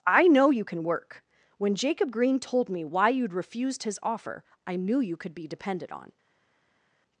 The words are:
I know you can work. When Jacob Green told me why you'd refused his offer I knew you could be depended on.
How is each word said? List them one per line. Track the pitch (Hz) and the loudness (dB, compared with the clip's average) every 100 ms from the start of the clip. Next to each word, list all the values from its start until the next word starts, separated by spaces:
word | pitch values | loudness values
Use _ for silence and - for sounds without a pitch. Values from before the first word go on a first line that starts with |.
| - | 4
I | 208 359 | 6 8
know | 269 277 | 8 6
you | 247 | 2
can | 196 170 | -2 -6
work. | 160 165 _ - _ _ _ _ | -4 -4 _ -20 _ _ _ _
When | 202 | -2
Jacob | 190 262 330 320 | 0 -2 0 -2
Green | 220 247 262 | 2 2 0
told | - 247 240 | 0 -2 -2
me | 180 | -4
why | 156 180 214 | -4 2 2
you'd | 262 233 | 2 -2
refused | 180 - 233 262 254 | -4 -6 -6 -6 -4
his | 226 196 | -8 -6
offer | - 220 - - _ _ | -6 -6 -10 -14 _ _
I | - | -6
knew | 180 185 262 | -4 -2 -2
you | 214 | -2
could | 165 180 | -6 -10
be | 160 | -12
depended | 156 160 208 190 147 | -12 -10 -8 -8 -8
on. | 71 - _ _ _ _ _ _ _ _ _ _ _ | -14 -16 _ _ _ _ _ _ _ _ _ _ _